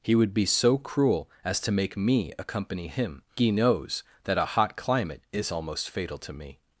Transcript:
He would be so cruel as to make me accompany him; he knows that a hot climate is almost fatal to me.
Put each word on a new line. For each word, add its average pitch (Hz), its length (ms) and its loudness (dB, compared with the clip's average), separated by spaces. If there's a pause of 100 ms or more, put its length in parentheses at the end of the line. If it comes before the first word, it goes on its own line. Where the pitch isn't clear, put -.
He 113 140 4
would 110 180 4
be 104 120 2
so 123 320 4
cruel 127 520 0 (140)
as 131 180 -2
to 113 100 -2
make 98 240 0
me 104 440 0
accompany 92 480 -6
him; 87 360 -6 (120)
he 117 160 4
knows 104 520 2 (200)
that 95 140 0
a 85 80 2
hot 107 300 0
climate 117 460 -2 (100)
is 104 200 -4
almost 80 380 -6
fatal 82 300 -6
to - 140 -12
me. 71 280 -14 (180)